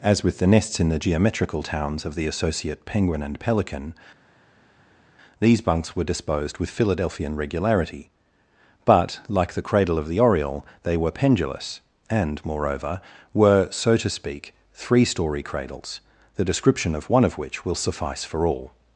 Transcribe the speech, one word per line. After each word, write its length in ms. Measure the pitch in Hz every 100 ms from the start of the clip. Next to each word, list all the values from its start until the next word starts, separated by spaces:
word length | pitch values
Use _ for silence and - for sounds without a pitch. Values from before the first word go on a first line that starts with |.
As 200 | 104 101
with 160 | 92 -
the 80 | 92
nests 320 | 110 - -
in 100 | 82
the 80 | 78
geometrical 640 | 95 80 104 - 87 80
towns 440 | 73 76 73 78
of 100 | 82
the 100 | 78
associate 600 | 78 - 80 78 82 76
penguin 360 | - 107 92 78
and 180 | 73 73
pelican, 540 | - 110 - 71 71 - - _ _ _ _ _ _ _ _ _ _ _ - _
these 220 | 110 117
bunks 340 | - 82 -
were 80 | -
disposed 540 | 85 85 - 76 73 -
with 120 | 85
Philadelphian 680 | - 107 90 85 - 73 76
regularity, 760 | 73 82 104 104 80 71 - _ _ _ _ _ _ _
but, 360 | - 98 92 - -
like 240 | 98 87
the 100 | -
cradle 360 | - 104 90 80
of 100 | 76
the 100 | 87
oriole, 460 | 120 87 71 71 - _
they 140 | 85 85
were 140 | 80
pendulous, 680 | - 139 110 69 69 - - _ _ _
and, 340 | 113 78 73
moreover, 560 | 82 76 73 69 71 92 - - _
were, 360 | 104 104 101 90
so 240 | - 117 113
to 120 | 101
speak, 440 | - - 73 - _ _
three 320 | - - 123
story 380 | 120 - 80 73
cradles; 580 | - 73 65 67 - - _ _ _
the 100 | -
description 480 | 92 - 135 131 90
of 160 | 78 -
one 140 | 123
of 140 | 101 -
which 280 | 69 -
will 120 | 95 85
suffice 480 | - - 73 67
for 200 | - 80
all. 300 | 82 65 65 _ _